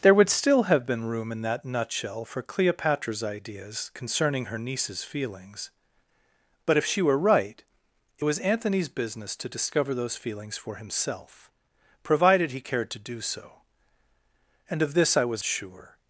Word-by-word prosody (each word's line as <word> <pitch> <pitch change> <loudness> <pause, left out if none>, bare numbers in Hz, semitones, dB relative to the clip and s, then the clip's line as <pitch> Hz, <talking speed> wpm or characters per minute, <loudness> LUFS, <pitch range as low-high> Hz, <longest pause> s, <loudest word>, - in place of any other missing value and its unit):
There 195 - +11
would 205 -1 +8
still 275 +4 +5
have 155 - +3
been 120 -3 -2
room 115 0 -4
in 115 0 -7
that 115 +2 -2
nutshell 115 -2 -4
for 130 - -7
Cleopatra's 145 - 0
ideas 105 0 -7
concerning 130 +2 0
her 115 - -7
niece's 115 -5 -3
feelings. 100 -8 -7 1.0
But 160 -2 +4
if 150 - +3
she 195 - +1
were 140 -4 +4
right, 175 - +3 0.5
it 150 - -4
was 150 0 +1
Anthony's 195 -4 0
business 110 -4 -6
to - - -7
discover 140 -3 -1
those 120 -1 -3
feelings 105 -2 -8
for 110 -3 -10
himself, 105 -3 -5 0.5
provided 170 -1 +5
he 135 - -7
cared 125 -4 -3
to 125 - -6
do 115 +2 -10
so. - - -6 1.1
And 160 -2 -1
of 150 0 -1
this 170 -3 +5
I - - +5
was 115 -4 -3
sure. 95 -2 -4
125 Hz, 160 wpm, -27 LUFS, 110-155 Hz, 1.1 s, There